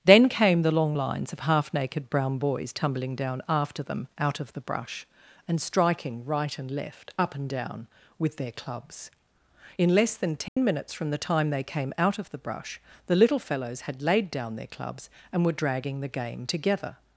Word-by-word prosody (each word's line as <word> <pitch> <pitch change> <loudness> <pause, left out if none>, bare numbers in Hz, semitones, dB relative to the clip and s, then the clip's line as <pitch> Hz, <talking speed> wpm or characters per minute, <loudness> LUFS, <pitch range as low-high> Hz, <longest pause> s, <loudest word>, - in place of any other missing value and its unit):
Then 205 +8 +12
came 190 -8 +5
the 160 - +4
long 155 -2 +3
lines 135 -2 -2
of - - -9
half 150 -2 +2
naked 140 -1 -2
brown 135 -2 0
boys 130 -4 -1
tumbling 130 -3 -2
down 130 -1 -3
after 145 -1 0
them 135 - -6
out 145 -1 0
of 145 -5 -8
the - - -9
brush, - - -6 0.4
and 165 -2 +1
striking 165 -11 +1
right 150 -1 -1
and 130 -2 -8
left, 140 0 -8
up 180 -4 +1
and 140 -1 -5
down, 120 -3 -6 0.3
with 155 -2 -1
their 125 -4 -5
clubs. - - -10 0.7
In 175 0 +5
less 215 +2 +5
than 175 -7 -2
ten 260 - -1
minutes 205 -6 0
from 155 -3 -4
the 150 - -1
time 155 -2 +1
they 135 -2 -1
came 135 -2 -4
out 195 +4 +3
of 205 - -7
the - - -9
brush, - - -8 0.3
the 175 - +3
little 235 +8 +7
fellows 125 - -5
had 145 -1 -8
laid 185 +5 +3
down 120 -6 -5
their - - -9
clubs - - -10 0.2
and 175 -2 +2
were 170 - +4
dragging 140 -2 -2
the 140 - -4
game 125 -2 -6
together. 180 +7 -1
145 Hz, 200 wpm, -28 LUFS, 135-170 Hz, 0.7 s, Then